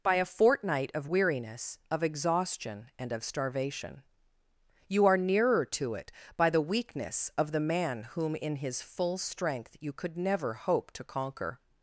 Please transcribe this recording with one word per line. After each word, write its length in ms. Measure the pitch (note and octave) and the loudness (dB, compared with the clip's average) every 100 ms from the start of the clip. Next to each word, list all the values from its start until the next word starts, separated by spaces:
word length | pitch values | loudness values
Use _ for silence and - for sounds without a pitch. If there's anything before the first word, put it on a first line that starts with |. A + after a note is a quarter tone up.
By 120 | G3 | 4
a 100 | F#3 | 2
fortnight 640 | F#3 - A3+ C4+ G3 C#3+ C3+ | 0 4 6 6 0 -2 -2
of 120 | D3+ | -4
weariness, 720 | C#3+ F#3 F#3 C3+ A2+ A#2 - - _ | 0 2 2 0 -4 -10 -12 -14 _
of 120 | D#3 | -2
exhaustion 840 | D#3+ D3+ E3 E3+ F#3 - A#2 G#2 A#2+ - | 0 0 2 2 0 -6 -8 -10 -14 -10
and 140 | B2+ | -6
of 120 | A2+ | -6
starvation, 800 | - - C3+ C3 C3+ - - C#3 _ _ _ _ _ _ _ _ _ | -4 -4 -2 -2 -4 -4 -10 -14 _ _ _ _ _ _ _ _ _
you 180 | G3 | 6
are 120 | G3+ F#3+ | 6 6
nearer 480 | F#3 G3 B3 G#3+ | 4 4 4 2
to 300 | C3 - B2+ | 0 -2 -4
it 160 | G2+ - - - - | -4 -8 -20 -16 2
by 120 | E3 | 4
the 120 | D#3+ | 4
weakness 720 | D3+ A3 A3+ C#3+ G2+ - - - | 2 -2 -2 -8 -6 -6 -4 -2
of 140 | D3+ | 0
the 80 | D3+ | 0
man 440 | D3+ E3+ E3 A#2+ | 0 0 0 -4
whom 320 | A2+ - D#3+ | -6 -4 -2
in 220 | D#3 D3+ C#3+ | -2 -4 -4
his 240 | C#3 B2 | -4 -6
full 360 | - - F3 F#3 | -10 -4 -2 -2
strength 580 | - - E3+ B2+ A#2 - | -6 -4 -2 -2 -8 -10
you 100 | D3+ | -10
could 240 | - F3 E3 | -6 -6 -2
never 360 | F#3 G3 C3+ | 0 0 -2
hope 380 | A2 - D#3+ - | -4 0 0 0
to 120 | - | -16
conquer." 560 | - C3+ C3+ - E2+ A#2+ _ _ | -8 -6 -6 -4 -6 -6 _ _